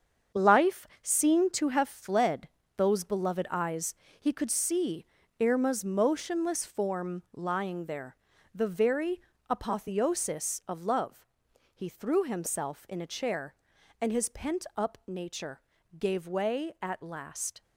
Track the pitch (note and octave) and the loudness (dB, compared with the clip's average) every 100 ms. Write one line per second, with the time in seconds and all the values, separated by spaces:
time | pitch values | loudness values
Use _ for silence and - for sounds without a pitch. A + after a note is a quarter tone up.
0 | _ _ _ G3 G3 G#3+ F4+ - - - | _ _ _ 4 8 8 6 0 -20 -14
1 | - - D4+ E4 F#4 - D4 C4 C#4 - | -2 2 6 6 4 2 0 2 0 -6
2 | - G3+ A#3 D3 - _ _ - G3 G#3 | 0 2 2 0 -10 _ _ 0 2 2
3 | F3+ G3 F#3 F3+ F3 F3 E3+ E3 E3 - | 0 -2 0 -2 -2 -2 -2 -2 -6 -10
4 | _ _ D4 - B3 - - E4+ D4+ D#3+ | _ _ -4 -2 -2 0 0 0 0 -4
5 | - _ _ _ A3+ B3+ C4 A#3+ G3 F#3+ | -10 _ _ _ 2 4 2 0 -2 2
6 | A#3+ D4+ - E4+ E4 D#4+ - - G3 F#3 | 4 2 -2 -2 0 -2 -4 -2 -2 -2
7 | F3+ F3+ _ - F3+ F3+ G3 F3 E3 D3 | -4 -8 _ -8 -2 -2 -2 -6 -6 -8
8 | B2+ _ _ _ _ F#3 A3 F3+ A3+ C#4 | -10 _ _ _ _ -4 -2 2 2 2
9 | E4 F4+ _ _ _ B3 G#3+ G3+ - G3 | -2 -4 _ _ _ -4 -2 -4 -2 0
10 | C4+ F4 - D#3 - - - E3+ F3+ A#3+ | 2 0 -2 -4 -4 -6 -8 -6 0 0
11 | D3 - _ _ _ _ _ _ F#3 - | -2 -10 _ _ _ _ _ _ -10 -6
12 | G#3+ F4 E4 F#3+ E3 - C#3 D3+ - F3+ | 0 0 2 -4 -4 -4 -4 -8 -10 -8
13 | E3 - B3+ E3+ C#3 _ _ _ _ _ | -8 -4 -2 -2 -6 _ _ _ _ _
14 | A3+ A#3 - - C#4 F4+ - - A3 - | -2 0 -2 -6 -4 -4 -6 -4 -4 -6
15 | - F#3 F3 - D#3 C3+ _ _ _ E3 | -10 -8 -8 -10 -10 -12 _ _ _ -4
16 | G3 F#3+ E3+ F#3+ G#3 B3+ D#4+ - F#3 F#3 | -2 -2 -2 -2 0 -2 -6 -8 -8 -8
17 | E3 D#3+ C#3+ D#3+ - - _ | -8 -12 -12 -8 -8 -8 _